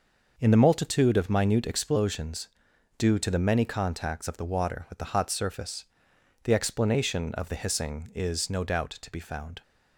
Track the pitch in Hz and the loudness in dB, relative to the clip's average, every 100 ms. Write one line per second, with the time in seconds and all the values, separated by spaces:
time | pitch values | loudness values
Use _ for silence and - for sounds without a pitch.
0 | _ _ _ _ 117 110 143 165 160 - | _ _ _ _ 6 8 8 6 -2 2
1 | 127 101 90 101 98 110 120 - - 147 | 4 4 2 2 4 2 0 -6 0 0
2 | 104 - 80 80 - _ _ _ _ _ | 0 -2 -8 -8 -14 _ _ _ _ _
3 | 113 104 101 90 95 113 113 110 95 82 | 2 2 0 0 2 2 0 -2 -4 -4
4 | 80 80 - - 87 92 87 - - - | -6 -6 -8 -8 -4 -2 -2 -4 -12 -12
5 | - 101 92 - 98 - 95 - - _ | -4 -2 -2 -4 -4 -6 -12 -12 -16 _
6 | _ _ _ _ - 110 - - 110 117 | _ _ _ _ 2 2 2 0 0 2
7 | 135 90 82 - - 82 98 - 76 76 | 0 -4 -4 -6 -6 -6 -4 -4 -4 -8
8 | 82 - 92 82 - 95 87 87 80 - | -10 -6 -4 -4 -4 -4 -2 -2 -4 -10
9 | - 82 - 76 78 90 _ _ _ | -12 -12 -10 -10 -10 -14 _ _ _